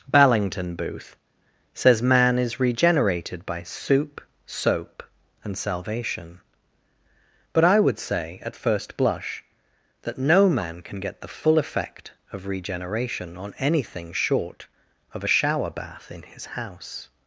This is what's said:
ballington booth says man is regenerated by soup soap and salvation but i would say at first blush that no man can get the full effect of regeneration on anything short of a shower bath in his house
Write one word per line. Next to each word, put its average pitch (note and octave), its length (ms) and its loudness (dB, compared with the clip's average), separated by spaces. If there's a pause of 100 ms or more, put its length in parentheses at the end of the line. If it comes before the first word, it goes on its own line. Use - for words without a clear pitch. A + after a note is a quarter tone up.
ballington G#2 640 4
booth E2+ 400 -8 (580)
says A#2+ 280 6
man B2 360 4
is B2 220 -2
regenerated A#2+ 880 2
by F2 180 -6
soup - 580 0 (240)
soap - 580 -2 (400)
and G2+ 140 -6
salvation F#2 800 -6 (1120)
but D#3+ 100 4
i F#3 160 6
would D3 200 2
say F2 440 -6
at A#2 120 -8
first - 420 -2
blush G2 460 -2 (600)
that A#2 140 -8
no E3 320 4
man F2 320 -2
can G2+ 180 -8
get G2 220 -8
the - 60 -14
full - 300 0
effect - 540 -4 (200)
of F#2+ 160 -8
regeneration F#2 880 -6
on G2 220 -10
anything B2+ 540 -2
short - 540 -2 (460)
of G2 100 -6
a G2 40 -4
shower C#3+ 440 0
bath E2+ 420 -12
in F2 120 -12
his - 220 -18
house - 640 -12 (180)